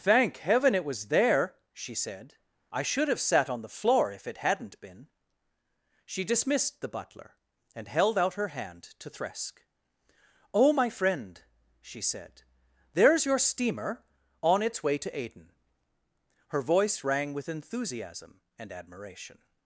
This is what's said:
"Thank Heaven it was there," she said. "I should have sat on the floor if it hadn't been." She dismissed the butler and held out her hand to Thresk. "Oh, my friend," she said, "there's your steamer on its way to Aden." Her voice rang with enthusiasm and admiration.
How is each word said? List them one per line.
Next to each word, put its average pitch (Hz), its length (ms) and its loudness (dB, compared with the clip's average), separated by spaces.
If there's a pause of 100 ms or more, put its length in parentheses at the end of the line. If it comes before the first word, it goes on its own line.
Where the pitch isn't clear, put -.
"Thank 214 360 4
Heaven 247 360 4
it 185 100 0
was 123 260 -6
there," 180 480 4 (140)
she - 220 -12
said. 107 440 -8 (340)
"I 123 100 -2
should 262 260 0
have - 140 0
sat 147 300 2
on 120 100 -4
the 110 140 -14
floor 214 360 4
if 101 140 -14
it 117 120 -8
hadn't 156 440 -2
been." 101 280 -18 (1000)
She - 160 -6
dismissed 233 580 -2
the 131 60 -6
butler - 500 -12 (380)
and 110 120 -10
held 196 300 0
out 180 160 2
her 202 140 -4
hand 101 500 -12
to - 140 -14
Thresk. - 520 -10 (920)
"Oh, 269 180 8
my 254 160 2
friend," 151 540 -2 (380)
she - 200 -14
said, - 400 -8 (520)
"there's 277 340 6
your 269 100 2
steamer 220 680 -2 (380)
on 185 220 4
its 226 180 -4
way 147 160 2
to - 180 -8
Aden." 107 380 -10 (920)
Her 143 160 -2
voice 185 400 2
rang 143 300 0
with 139 140 -6
enthusiasm 131 960 -10 (160)
and 107 140 -12
admiration. 90 720 -14 (220)